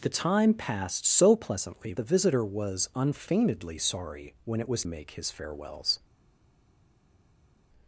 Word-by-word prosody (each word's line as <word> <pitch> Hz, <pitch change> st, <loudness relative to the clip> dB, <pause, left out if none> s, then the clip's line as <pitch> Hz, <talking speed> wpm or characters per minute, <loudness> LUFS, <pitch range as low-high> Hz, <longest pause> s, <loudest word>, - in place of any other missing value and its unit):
The -, -, -2 dB
time 210 Hz, +7 st, +3 dB
passed 95 Hz, -, -5 dB
so 205 Hz, +6 st, +8 dB
pleasantly -, -, -7 dB
the -, -, -3 dB
visitor 185 Hz, -, +2 dB
was 100 Hz, -2 st, -3 dB
unfeignedly 140 Hz, -, -1 dB
sorry 75 Hz, -1 st, -4 dB
when 115 Hz, -1 st, -4 dB
it 115 Hz, -, -7 dB
was 115 Hz, -5 st, -2 dB
make 80 Hz, -3 st, -11 dB
his -, -, -5 dB
farewells. 75 Hz, -1 st, -4 dB
115 Hz, 120 wpm, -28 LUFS, -, -, so